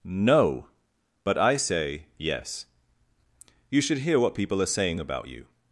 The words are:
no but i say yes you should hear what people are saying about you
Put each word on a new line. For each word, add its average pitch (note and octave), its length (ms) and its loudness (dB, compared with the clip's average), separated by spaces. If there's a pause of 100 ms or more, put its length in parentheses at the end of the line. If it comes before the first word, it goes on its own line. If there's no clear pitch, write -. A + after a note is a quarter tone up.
no F#2+ 640 2 (560)
but G2 140 0
i B2 200 2
say D2+ 480 -4 (140)
yes D2+ 480 -6 (1040)
you C3 120 2
should D3 180 -2
hear D3 200 2
what A#2+ 160 2
people G2 260 -2
are F#2 60 2
saying F2+ 320 -2
about C#2 280 -8
you A#1+ 200 -16 (260)